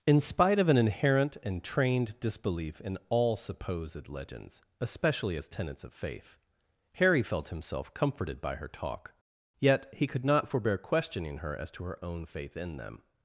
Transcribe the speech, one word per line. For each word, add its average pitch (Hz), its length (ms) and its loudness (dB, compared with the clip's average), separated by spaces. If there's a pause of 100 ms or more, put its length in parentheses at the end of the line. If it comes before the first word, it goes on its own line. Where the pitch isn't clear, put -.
In 147 120 8
spite 196 380 4
of 190 100 4
an 147 100 8
inherent 135 640 4
and 92 200 -2
trained 127 560 0
disbelief 85 640 -2
in 95 160 -4 (120)
all 117 260 4
supposed 82 720 -8
legends, 65 540 -10 (160)
especially 117 580 -2
as 71 140 -6
tenets 76 340 -6
of - 100 -14
faith, - 460 -10 (580)
Harry 175 280 4
felt - 240 -4
himself - 460 -6
comforted 85 480 -2
by 69 140 -4
her - 120 -10
talk, - 460 -10 (440)
yet 135 360 4
he 147 120 0
could 131 200 -4
not 147 240 4
forbear 107 280 2
questioning 85 600 -2
her 76 180 -4
as 80 160 -8
to - 140 -12
her - 180 -8
own 85 220 -6
faith 71 320 -10
in 85 180 -6
them. 55 280 -12 (200)